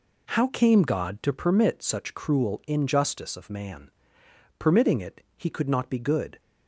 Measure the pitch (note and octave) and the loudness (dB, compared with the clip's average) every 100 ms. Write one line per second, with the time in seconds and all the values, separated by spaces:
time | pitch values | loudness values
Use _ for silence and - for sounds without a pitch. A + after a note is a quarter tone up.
0 | _ _ - - B3+ - A#3 A3 D3 F#2+ | _ _ -6 -2 -2 2 6 6 4 0
1 | F2+ G#2 - C3+ F3 G3 G#3 - - G#2 | -2 -4 -4 -2 0 2 2 0 -6 -6
2 | - - - C#3+ A2+ G2+ - D3 C#3 C#3+ | -8 -10 0 0 0 -4 -4 -2 2 0
3 | C#3 - F2 - - G2+ G2+ D#2+ C#2+ _ | 0 -6 -12 -12 -10 -8 -8 -10 -16 _
4 | _ _ _ _ _ _ D#3 F#3+ B3 B2+ | _ _ _ _ _ _ 2 4 4 0
5 | F2+ - _ _ E3+ - C#3 C3 - B2 | -4 -14 _ _ -8 -4 0 0 -2 -4
6 | A#2+ D3+ E2 - _ _ | -2 -2 -4 -12 _ _